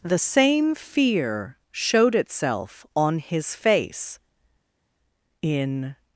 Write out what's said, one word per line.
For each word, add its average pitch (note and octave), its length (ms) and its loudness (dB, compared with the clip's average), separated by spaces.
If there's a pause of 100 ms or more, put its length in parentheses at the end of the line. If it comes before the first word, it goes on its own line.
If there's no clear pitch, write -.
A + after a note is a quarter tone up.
The F3 140 0
same D4+ 600 2
fear C3 800 -2 (140)
showed A#3 440 2
itself - 720 -4 (100)
on D#3 240 0
his - 340 -6
face. - 640 -2 (1200)
In C3+ 560 -2 (200)